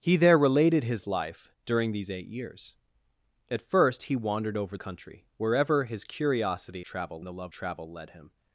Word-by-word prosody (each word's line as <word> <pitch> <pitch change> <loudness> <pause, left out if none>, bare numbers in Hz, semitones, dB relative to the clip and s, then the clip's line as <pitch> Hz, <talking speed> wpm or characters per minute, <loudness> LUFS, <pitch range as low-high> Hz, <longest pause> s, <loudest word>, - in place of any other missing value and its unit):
He 180 0 +5
there 170 0 +9
related 150 +3 +5
his 115 -4 -4
life - - -5
during 115 -1 0
these 100 -2 -6
eight 90 -2 -7
years. 120 +2 -11 0.8
At - - -2
first 130 -10 +3
he 140 - -2
wandered 110 -2 -3
over 100 -1 -5
country, 95 -2 -13
wherever 140 +6 +2
his 115 -4 -8
curiosity 110 - -2
travel 90 -2 -9
the 90 - -11
love 90 -2 -11
travel 80 +1 -9
led 80 -2 -14
him. - - -22
110 Hz, 170 wpm, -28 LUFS, 95-140 Hz, 0.8 s, there